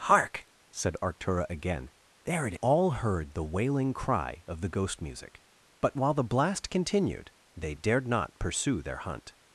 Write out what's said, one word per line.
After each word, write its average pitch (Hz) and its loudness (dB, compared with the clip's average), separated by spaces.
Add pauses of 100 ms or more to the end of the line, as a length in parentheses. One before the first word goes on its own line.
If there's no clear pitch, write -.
"Hark!" - 4 (240)
said 85 -2
Arctura 90 0
again; 76 -4 (320)
"there 156 -2
it 90 -4
all 156 4
heard 98 0
the 82 -2
wailing 131 0
cry 78 -2
of 82 -6
the 95 -2
ghost 95 -2
music. - -10 (360)
But - 2
while 139 2
the 139 2
blast 139 0
continued 185 0 (260)
they 76 -6
dared 120 2
not 113 0
pursue 90 0
their 65 -6
hunt. - -10 (180)